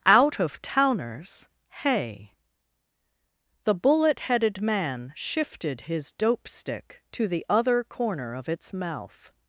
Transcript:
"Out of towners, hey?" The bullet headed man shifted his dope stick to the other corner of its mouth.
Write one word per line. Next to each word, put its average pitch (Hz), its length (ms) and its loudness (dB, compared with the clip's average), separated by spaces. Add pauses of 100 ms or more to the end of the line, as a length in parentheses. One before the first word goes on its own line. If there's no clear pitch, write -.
"Out 247 340 8
of 165 220 0
towners, 180 840 -2 (220)
hey?" 117 640 -4 (1300)
The 214 80 4
bullet 302 460 4
headed 220 420 0
man 147 540 -2
shifted - 680 -4
his 160 300 -6
dope 226 360 -2
stick - 640 -10
to 220 160 -2
the 170 220 -2
other 233 340 2
corner 147 500 -4
of 131 160 -6
its - 240 -6
mouth. 165 580 -8 (160)